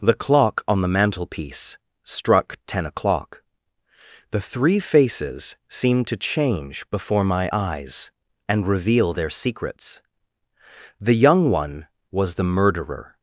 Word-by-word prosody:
The 115 - +5
clock 140 -4 +3
on 105 -2 +2
the 90 - 0
mantelpiece 90 -7 -1 0.2
struck - - +1
ten - - -3
o'clock. - - -3 0.9
The 105 - -2
three 150 - +1
faces 145 - +1
seemed 125 -1 +1
to 115 - -3
change 100 - -2
before 105 -1 -1
my 90 -1 0
eyes 75 -11 -3 0.4
and 105 -1 0
reveal 100 0 +2
their 80 -3 -3
secrets. 75 - -3 1.0
The 120 +3 +4
young 145 +5 +6
one 75 -3 -3 0.3
was 95 -2 -1
the 95 - -1
murderer. 90 -1 -1
100 Hz, 120 wpm, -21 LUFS, 90-120 Hz, 1.0 s, young